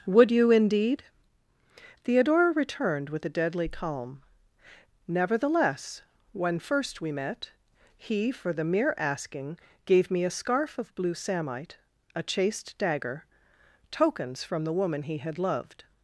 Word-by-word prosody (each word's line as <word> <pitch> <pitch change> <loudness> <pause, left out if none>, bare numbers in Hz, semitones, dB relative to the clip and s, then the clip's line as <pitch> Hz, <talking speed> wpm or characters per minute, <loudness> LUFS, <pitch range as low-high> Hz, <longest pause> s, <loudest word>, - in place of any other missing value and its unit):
"Would 235 +5 +9
you, 235 0 +6
indeed?" 220 +3 +5 1.0
Theodora 305 +8 +5
returned 195 - -1
with 155 0 -6
a 170 - -3
deadly 170 +2 -1
calm. 140 -5 -8 0.8
"Nevertheless, 230 - +1 0.3
when 175 -3 -1
first 280 - -2
we 160 -1 -4
met, 140 +8 -6 0.5
he, 220 +2 -2
for 180 -9 -4
the 165 -1 -3
mere 200 - +1
asking, 145 +2 -5 0.2
gave 185 -1 +5
me 180 -1 0
a 180 - +1
scarf 255 - -1
of 245 - -8
blue 180 -2 -2
samite, 165 -7 -5 0.4
a 165 - -4
chased 200 +2 -2
dagger, 150 -7 -2 0.7
tokens 265 - 0
from 165 -4 -4
the 160 - -2
woman 170 -5 -1
he 155 +1 -6
had 160 +1 -8
loved." 185 +1 -4
180 Hz, 135 wpm, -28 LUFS, 155-235 Hz, 1.0 s, Would